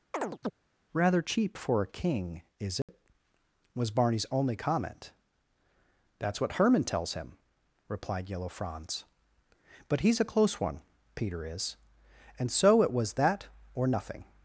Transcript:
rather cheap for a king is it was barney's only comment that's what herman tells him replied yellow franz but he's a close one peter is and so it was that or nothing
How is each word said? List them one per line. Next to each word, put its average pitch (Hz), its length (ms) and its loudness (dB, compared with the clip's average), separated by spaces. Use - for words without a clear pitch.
rather 175 280 4
cheap 208 360 -2
for 117 240 2
a 95 60 0
king 87 560 -4
is 95 200 -4
it - 200 -8
was 120 160 -2
barney's 117 400 2
only 131 260 0
comment - 560 -4
that's 104 220 -4
what - 120 -2
herman 202 320 4
tells 85 280 -4
him 69 260 -10
replied 95 400 -6
yellow 90 200 -6
franz 80 560 -8
but - 120 2
he's 226 200 4
a 160 40 4
close - 340 2
one 80 240 -4
peter 87 300 -4
is 80 320 -8
and 123 120 -2
so 214 320 6
it 131 80 4
was 117 220 0
that 165 340 0
or 127 120 0
nothing - 380 -2